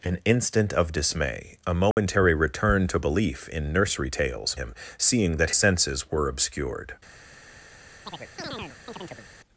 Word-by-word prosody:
An 90 0 -3
instant 110 -2 +2
of 85 -2 +1
dismay, 75 -4 -3
a 90 - -1
momentary 95 -1 +3
return 95 +5 +1
to - - -1
belief - - -2
in 75 -2 -6
nursery 70 -3 0
tales, - - -3
him, - - -10 0.2
seeing 100 -10 +3
that 80 0 +1
senses 95 -4 +3
were 75 -2 -1
obscured. 65 0 -4
90 Hz, 115 wpm, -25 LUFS, 80-100 Hz, 0.2 s, momentary